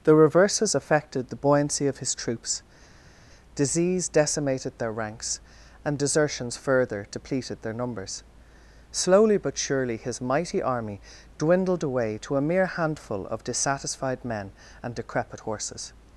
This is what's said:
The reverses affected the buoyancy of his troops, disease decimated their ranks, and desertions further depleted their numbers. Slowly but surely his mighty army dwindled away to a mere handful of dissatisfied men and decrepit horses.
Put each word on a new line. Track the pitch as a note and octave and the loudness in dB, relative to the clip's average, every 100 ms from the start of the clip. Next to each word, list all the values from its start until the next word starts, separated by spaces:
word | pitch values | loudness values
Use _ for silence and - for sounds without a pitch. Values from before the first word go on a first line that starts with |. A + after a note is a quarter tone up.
The | - | 8
reverses | D#3 D#3 E3 G3+ - G#3+ | 8 8 8 4 2 0
affected | C#3 - D3+ - C3+ B2+ | 0 2 0 0 -8 -6
the | |
buoyancy | A#2 C#3+ C#3+ D3 - | -2 2 4 2 0
of | C#3 C3 | -2 -2
his | B2+ | -6
troops, | - - A2+ - - - - - - - - - - - | -4 -6 -6 -6 -8 -8 -20 -20 -20 -20 -20 -20 -20 -14
disease | - C#3+ E3 F3 F#3 D#3+ | -2 0 2 0 0 2
decimated | D#3 D3 - C#3 C3 C3 - | 2 4 0 -2 -2 -4 -4
their | A#2 | -4
ranks, | A2 G#2+ A2 - - - - - - | -4 -8 -8 -8 -8 -10 -20 -20 -6
and | D3+ C#3+ | -4 0
desertions | C#3 D#3+ D3 - A#2+ | 2 2 2 0 -8
further | - - C3 B2 G#2 G#2 | -6 2 2 2 -2 -8
depleted | A2+ - C3+ - G2+ | -12 -4 -6 -4 -8
their | A2+ | -8
numbers. | A2 B2 G#2+ G2 - - - - - - - - | -6 -6 -6 -10 -12 -14 -20 -20 -20 -20 -20 -10
Slowly | - - F#3+ A3 G3 | -4 4 6 6 4
but | C#3 - | 0 -4
surely | - C#3 B2+ A2+ | -2 0 0 -4
his | B2+ A#2 | -6 -6
mighty | B2 C#3+ F3 G3 | -2 -2 0 -2
army | B2 B2 G#2+ G2+ - - - - | -2 -4 -6 -12 -16 -20 -20 -2
dwindled | D#3 F3+ F#3 F3+ | 4 4 4 0
away | D#3 B2+ A2 G#2+ | 0 0 0 -4
to | - C#3 | -2 -2
a | |
mere | D3 F3+ F#3 | 0 0 0
handful | - D#3+ D3+ - G#2 F2+ | 0 -2 -4 -6 -8 -6
of | A2 | -6
dissatisfied | - A#2+ C#3+ C#3 C#3+ - C3+ B2+ | -6 -2 -2 -2 -6 -6 -6 -4
men | A#2+ A2 G2 - - - | -6 -6 -8 -14 -20 -12
and | A#2+ | -10
decrepit | A#2+ A2 C3+ A2+ - | -10 -4 -4 -6 -10
horses. | - G#2+ - - - - - | -8 -8 -8 -12 -16 -18 -20